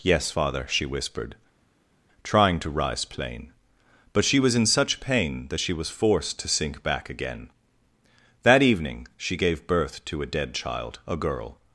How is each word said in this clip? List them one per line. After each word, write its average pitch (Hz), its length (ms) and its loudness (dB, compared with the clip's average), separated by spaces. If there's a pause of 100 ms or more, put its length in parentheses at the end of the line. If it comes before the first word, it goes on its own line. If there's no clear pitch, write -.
Yes, 85 280 2
father," 67 380 -4
she - 180 -2
whispered, 62 500 -8 (880)
trying 98 360 4
to 82 100 -6
rise; 71 360 -2
plain 62 460 -10 (600)
but 104 140 2
she 139 140 4
was 131 160 4
in 117 100 4
such - 340 2
pain 73 500 -2
that 80 100 -4
she - 140 -4
was 80 180 -4
forced - 500 0
to - 80 -8
sink 71 340 -2
back 73 280 -4
again. 62 380 -8 (960)
That 127 180 8
evening 76 540 0
she - 200 -6
gave 85 300 0
birth 82 400 0
to 76 160 -6
a 69 40 -4
dead 67 280 -4
child, 60 540 -8
a 87 80 -2
girl. 65 420 -6 (160)